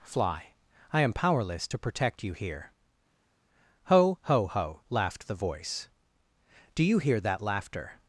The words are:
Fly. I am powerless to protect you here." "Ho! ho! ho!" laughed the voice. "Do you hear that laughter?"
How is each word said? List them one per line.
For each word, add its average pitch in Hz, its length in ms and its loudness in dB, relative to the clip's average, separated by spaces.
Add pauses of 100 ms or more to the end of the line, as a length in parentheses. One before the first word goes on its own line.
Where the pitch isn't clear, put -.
Fly. 90 520 -2 (380)
I 156 100 4
am 123 100 4
powerless 110 560 0
to - 120 -6
protect - 460 -4
you 95 80 -4
here." 80 400 -8 (1120)
"Ho! 185 380 6
ho! 117 260 2
ho!" 82 420 -4
laughed 101 380 -2
the 107 60 -6
voice. - 540 -6 (880)
"Do 160 100 2
you 208 140 4
hear 131 220 2
that 95 220 -2
laughter?" 101 560 -6 (100)